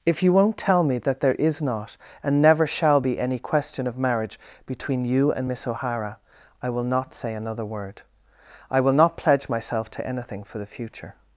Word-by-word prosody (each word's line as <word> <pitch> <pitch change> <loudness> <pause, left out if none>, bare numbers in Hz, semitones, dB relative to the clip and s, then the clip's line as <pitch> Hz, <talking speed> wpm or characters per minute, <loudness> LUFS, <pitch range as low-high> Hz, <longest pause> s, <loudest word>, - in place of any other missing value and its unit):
If 170 +2 +1
you 180 -1 +5
won't 200 +3 +4
tell 180 -3 +3
me 135 -5 +1
that 135 +1 -2
there 135 -4 +2
is 155 0 0
not 115 -6 -4 0.3
and 145 0 +2
never 160 +1 +6
shall 150 -1 +4
be 130 -2 -2
any 125 0 -2
question 145 0 -1
of 125 0 -5
marriage 120 -5 -2 0.3
between 130 0 -3
you 130 +4 +2
and 130 0 -4
Miss 125 -1 0
O'Hara, 115 -3 -4 0.4
I 125 - -3
will 120 0 -3
not 130 +1 -2
say 115 -2 +1
another 110 +1 -6
word." 105 -2 -10 0.7
"I 130 - +3
will 135 +1 +3
not 160 +5 +4
pledge 140 -3 +2
myself 115 -1 0
to - - -5
anything 120 -6 -7
for 100 - -12
the 105 - -8
future." 115 +2 -11
130 Hz, 200 wpm, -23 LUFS, 115-145 Hz, 0.7 s, never